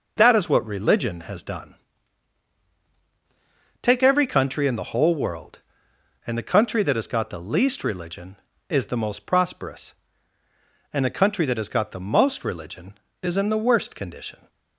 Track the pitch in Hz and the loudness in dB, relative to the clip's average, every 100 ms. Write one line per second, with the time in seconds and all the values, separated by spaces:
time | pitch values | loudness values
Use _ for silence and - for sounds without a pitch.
0 | _ - 226 226 170 135 107 101 113 196 | _ 4 6 6 4 2 2 -2 2 2
1 | 117 87 - 92 - 87 - - _ _ | 0 -4 -8 -10 -6 -8 -10 -20 _ _
2 | _ _ _ _ _ _ _ _ _ _ | _ _ _ _ _ _ _ _ _ _
3 | _ _ _ _ _ _ _ _ - 254 | _ _ _ _ _ _ _ _ 2 4
4 | 262 269 269 139 135 - 139 117 - 117 | 4 4 2 2 2 0 -2 -2 -4 2
5 | 160 160 107 82 80 - _ _ _ _ | 2 2 -2 -4 -10 -20 _ _ _ _
6 | _ _ - 117 - 190 233 226 160 117 | _ _ -6 -6 2 2 4 0 0 0
7 | - 117 110 85 90 147 226 - 127 95 | 0 -2 -2 -6 -2 0 0 0 -2 -4
8 | 85 - 90 98 _ _ _ 147 117 117 | -8 -10 -14 -16 _ _ _ -2 0 -2
9 | 110 101 - 180 180 - 87 - - _ | -2 -4 0 0 0 -4 -12 -12 -16 _
10 | _ _ _ _ _ _ _ _ _ 147 | _ _ _ _ _ _ _ _ _ -2
11 | 131 - 202 196 143 113 104 117 107 92 | -2 2 0 2 -2 0 0 -2 -2 -6
12 | 95 139 269 - 113 85 80 - 92 - | 0 2 2 0 -6 -6 -10 -14 -16 -18
13 | _ _ 180 175 202 220 226 233 - - | _ _ -4 -2 -2 0 2 2 0 -8
14 | 90 73 - - _ _ _ | -10 -8 -14 -16 _ _ _